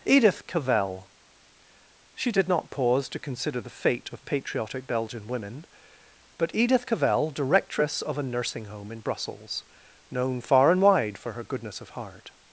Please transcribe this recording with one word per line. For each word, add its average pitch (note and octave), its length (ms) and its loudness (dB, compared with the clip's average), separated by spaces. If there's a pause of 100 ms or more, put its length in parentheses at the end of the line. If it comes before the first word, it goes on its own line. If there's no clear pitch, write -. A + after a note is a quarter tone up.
Edith B3 420 4
Cavell G2+ 600 0 (1080)
she - 160 -2
did G3 160 2
not F3+ 220 0
pause C3 400 0
to - 100 -8
consider B2 420 -6
the G#2+ 80 -12
fate - 420 -2
of - 140 -16
patriotic C3 640 -6
Belgian A2+ 400 -4
women A#2+ 380 -8 (760)
but E3 140 -2
Edith A#3 320 2
Cavell, C#3 460 2
directress D3 720 0
of C#3+ 160 -4
a C#3+ 60 -4
nursing A#2+ 440 -6
home G#2 260 -10
in A2+ 80 -10
Brussels, G#2+ 640 -8 (440)
known B2+ 320 -2
far C3+ 300 6
and F#3 100 4
wide C#3 380 4
for A2+ 140 -8
her A#2 100 -10
goodness A2 380 -8
of G#2+ 100 -16
heart. F#2+ 400 -12 (220)